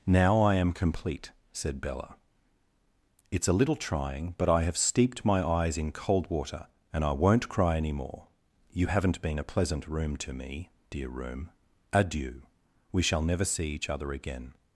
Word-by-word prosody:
'Now, 95 +3 +6
I 105 -2 +6
am 90 -1 +2
complete,' 85 -3 -3 0.2
said 70 -1 -4
Bella. - - -8 1.2
'It's - - 0
a - - +5
little - - +4
trying, 70 +6 -5
but 90 -1 +1
I 85 0 +5
have 85 0 -2
steeped 125 +4 +3
my 95 -4 +3
eyes 85 -1 +1
in 75 -1 -3
cold 95 0 0
water, - - -5 0.2
and 75 -2 -1
I 75 - +1
won't 100 - +4
cry 85 -5 +2
any 80 -1 -2
more. 70 -3 -8 0.4
You 90 0 0
haven't 95 -1 +1
been 75 -3 -3
a - - -4
pleasant - - -2
room 75 -1 -4
to - - -7
me, 70 +7 -10 0.2
dear 65 -3 -7
room. 65 +5 -9 0.4
Adieu! 75 -10 0 0.5
We 90 - +2
shall 85 -1 +2
never 90 +5 +1
see 85 -4 0
each 75 0 -5
other 70 -2 -4
again. 65 -2 -9
80 Hz, 175 wpm, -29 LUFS, 70-90 Hz, 1.2 s, Now